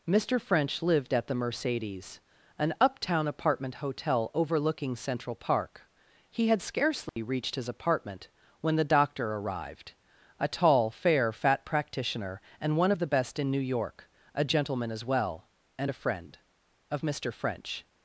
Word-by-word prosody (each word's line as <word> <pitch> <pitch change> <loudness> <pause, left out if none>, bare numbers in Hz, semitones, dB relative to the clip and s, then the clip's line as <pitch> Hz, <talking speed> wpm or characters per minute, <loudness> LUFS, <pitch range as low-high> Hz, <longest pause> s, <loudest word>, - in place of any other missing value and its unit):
Mister 215 +7 +3
French 155 -10 +1
lived 160 -7 +2
at 120 -1 +2
the 135 - -2
Mercedes, 120 -5 -4 0.4
an 155 +1 +1
uptown 185 - +3
apartment 140 -4 -1
hotel 130 -4 -1
overlooking 155 -4 0
Central 120 -1 -5
Park. - - -1 0.5
He 230 -1 0
had 225 -3 +4
scarcely 285 - -1
reached 130 +1 -2
his 125 -3 -5
apartment, 120 - -2 0.3
when 160 0 +2
the 160 - +5
doctor 145 -7 +3
arrived 105 0 -7 0.5
a - - +2
tall, 110 - +5
fair, 130 -2 +3
fat 135 +5 +2
practitioner, 120 -9 -2 0.2
and 155 0 0
one 180 +4 +5
of 205 - +3
the 175 - 0
best 135 0 +1
in 135 -1 0
New 135 - +1
York; 130 -5 -3 0.3
a 145 - +2
gentleman 140 -5 +1
as 110 0 -6
well, 125 -10 -1 0.3
and - - -1
a - - -2
friend, - - -5 0.5
of 145 - -3
Mister 150 -2 -2
French. - - -5
140 Hz, 155 wpm, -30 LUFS, 120-160 Hz, 0.5 s, the